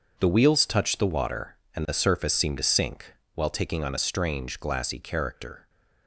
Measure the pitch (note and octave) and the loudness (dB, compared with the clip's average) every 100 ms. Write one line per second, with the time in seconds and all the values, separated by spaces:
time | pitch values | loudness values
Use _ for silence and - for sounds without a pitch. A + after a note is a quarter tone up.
0 | _ _ F#2 G2+ C#3 D#3 - G#2+ - - | _ _ 4 6 6 4 2 2 0 0
1 | G2 D#2 A#1+ A#1 - - _ - D#2 - | 0 0 -2 -4 -8 -16 _ -6 -4 0
2 | G2 F2 D#2+ - D#2 C#2+ - - C#2+ - | 2 2 0 0 0 0 0 0 0 -6
3 | - _ _ - D2+ - F2+ E2 C#2+ C2 | -18 _ _ -2 -2 -2 -2 -2 -2 -2
4 | - - E2+ C#2+ B1+ - D2+ C2 - - | -4 -2 -2 -2 -6 -6 -4 -4 -4 -8
5 | - D#2+ C2 - A#1+ - _ _ _ _ | -4 -4 -4 -6 -16 -16 _ _ _ _